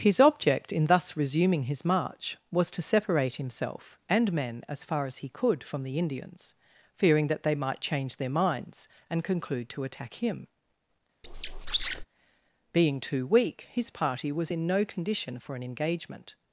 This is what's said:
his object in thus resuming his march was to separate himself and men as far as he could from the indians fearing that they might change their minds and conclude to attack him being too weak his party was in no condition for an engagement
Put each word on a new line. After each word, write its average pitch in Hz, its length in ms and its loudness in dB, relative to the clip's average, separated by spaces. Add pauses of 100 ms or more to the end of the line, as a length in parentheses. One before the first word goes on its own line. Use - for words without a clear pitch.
his 202 180 4
object 254 540 4
in 156 140 4
thus 175 280 4
resuming 151 500 2
his 135 200 -6
march - 540 -2 (120)
was 170 200 2
to - 120 -4
separate 160 540 2
himself - 600 -8 (100)
and 214 240 4
men 123 340 -2
as - 160 -8
far 147 220 -2
as 131 140 -8
he 139 100 -10
could 196 340 0
from 139 220 -6
the 131 140 -4
indians - 560 -6 (420)
fearing 151 320 6
that 151 140 0
they 151 120 2
might 139 280 -4
change 135 340 -2
their 131 140 -4
minds 156 580 -2 (220)
and 165 120 0
conclude 151 460 -4
to - 160 -6
attack - 300 -10
him 160 340 -4 (2250)
being 151 260 4
too 131 260 -2
weak 196 460 2
his - 180 -2
party 143 440 -2
was 160 180 -2
in 165 160 -2
no 190 160 2
condition 196 560 -4
for 139 160 -10
an 123 80 -8
engagement 151 720 -6 (180)